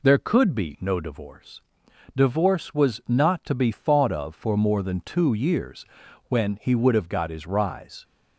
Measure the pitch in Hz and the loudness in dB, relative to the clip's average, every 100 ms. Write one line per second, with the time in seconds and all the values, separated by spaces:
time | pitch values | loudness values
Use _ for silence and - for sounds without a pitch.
0 | 220 139 - 233 240 110 82 71 95 92 | 4 4 4 2 2 0 -4 -4 -2 -2
1 | 80 71 71 69 - - _ _ _ _ | -4 -10 -16 -18 -20 -20 _ _ _ _
2 | - - 135 139 180 190 - 147 143 113 | -10 0 0 2 2 0 -4 0 0 0
3 | - 135 156 180 - 127 123 - - 147 | -2 2 2 0 -4 0 0 0 0 2
4 | 131 80 73 - 113 104 107 104 95 92 | 2 -2 -6 -6 -2 2 2 0 -2 -6
5 | - 175 165 107 143 156 65 - - - | -4 -2 0 0 -2 -2 -4 -14 -20 -20
6 | - - _ 123 104 104 - 120 123 113 | -20 -20 _ -2 -2 -4 0 2 4 2
7 | 85 95 82 80 85 101 98 120 - - | -2 -6 -6 -8 -4 -2 -2 -6 -16 -20
8 | - _ _ | -20 _ _